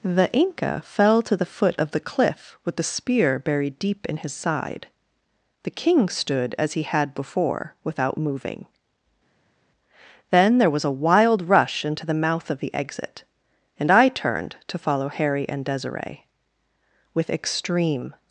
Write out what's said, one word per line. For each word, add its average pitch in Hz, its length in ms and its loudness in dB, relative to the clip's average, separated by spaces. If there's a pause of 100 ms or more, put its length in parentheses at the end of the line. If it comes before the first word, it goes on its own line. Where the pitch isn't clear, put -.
The 180 300 2
Inca 330 500 0
fell 220 380 4
to 208 160 0
the 175 80 0
foot - 320 0
of 151 140 -2
the 160 80 -2
cliff - 640 -2
with 170 100 -4
the 165 80 -2
spear 185 540 0
buried 143 400 -2
deep 196 300 -4
in 156 100 -4
his - 160 -8
side. - 540 -6 (760)
The - 80 -6
king 311 400 2
stood 127 480 -2
as 151 160 -2
he 160 80 -2
had 147 320 -2
before, - 720 -4
without 135 340 -2
moving. 143 480 -6 (1600)
Then 202 280 6
there 226 100 6
was 147 160 0
a 147 60 2
wild 180 580 2
rush 156 380 2
into 151 180 -4
the 160 80 -4
mouth 160 380 -2
of 143 100 -4
the - 140 -6
exit, - 500 -8 (560)
and 151 100 0
I 240 200 6
turned 107 460 -4 (120)
to - 80 -8
follow 139 320 -2
Harry 143 400 -2
and 139 160 -6
Desiree. 135 640 -8 (880)
With 165 160 -2
extreme 156 840 -2 (180)